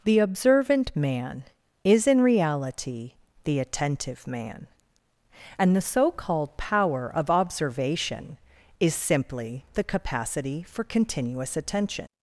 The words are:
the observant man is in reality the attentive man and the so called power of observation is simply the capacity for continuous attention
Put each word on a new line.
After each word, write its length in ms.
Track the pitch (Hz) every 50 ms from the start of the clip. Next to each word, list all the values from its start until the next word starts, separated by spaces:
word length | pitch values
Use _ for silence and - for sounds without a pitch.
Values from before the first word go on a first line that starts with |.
| _
the 140 | 220 220
observant 720 | 214 208 196 190 - - 254 262 277 269 269 285 269 254 - -
man 480 | 151 147 139 131 123 127 131 139 131 135 - _ _ _ _ _ _ _
is 240 | 190 214 226 220
in 140 | 277 269 254
reality 880 | 254 247 240 208 165 151 147 143 135 131 - - - 135 123 117 117 123 _ _ _ _ _ - _
the 160 | 156 147 135
attentive 680 | 127 - - - 147 147 143 - - 135 123 - -
man 400 | - 127 240 110 113 - - 147 _ _ _ _ _ _ _ _ _ _ _ _ _ _ - - - - -
and 160 | 196 185 185
the 60 | 190
so 280 | - - - 262 269 339
called 480 | - - - - 170 156 147 - _
power 540 | - - - 214 208 202 175 139 127 123 - -
of 160 | 165 151 143
observation 1080 | 170 180 190 175 - - 160 139 120 139 131 135 160 170 - - 117 113 - 147 151 _ _ _ _ - _ _ - _
is 160 | 170 165 156
simply 680 | - - - 170 139 127 - 135 123 117 113 120 131 - _ -
the 80 | -
capacity 840 | 196 - - 180 - - 143 120 117 - - 156 135 135 139 160 175
for 200 | - - - 220
continuous 720 | _ - 226 226 226 - 151 123 120 123 127 131 - -
attention 520 | 160 147 - - 202 208 196 - - - - _ _